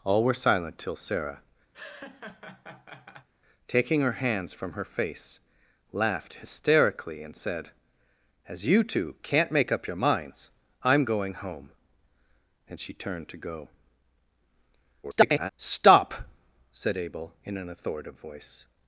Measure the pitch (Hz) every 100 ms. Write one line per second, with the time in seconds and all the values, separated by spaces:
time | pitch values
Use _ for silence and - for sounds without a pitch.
0 | 98 104 120 123 127 98 82 - - 82
1 | - 95 73 71 _ _ _ - - -
2 | 277 - 214 - 185 - - - - -
3 | - - _ _ _ _ - 123 - 156
4 | 135 110 131 104 87 - 92 90 95 -
5 | 92 73 - - _ _ _ _ _ 98
6 | 110 87 - - 107 - - 156 117 -
7 | - 76 76 - 104 85 - _ _ _
8 | _ _ _ _ - 90 104 208 226 113
9 | 80 - - 143 170 156 131 110 - 87
10 | 131 107 71 - - _ _ _ 127 143
11 | 123 110 95 92 98 76 69 _ _ _
12 | _ _ _ _ _ _ _ 87 - -
13 | 107 90 78 82 87 80 73 _ _ _
14 | _ _ _ _ _ _ _ _ _ _
15 | 69 - - 151 90 _ - - 202 160
16 | - - - - _ _ _ - - 92
17 | 87 82 82 _ - 98 87 85 - 78
18 | - - 78 73 - - - _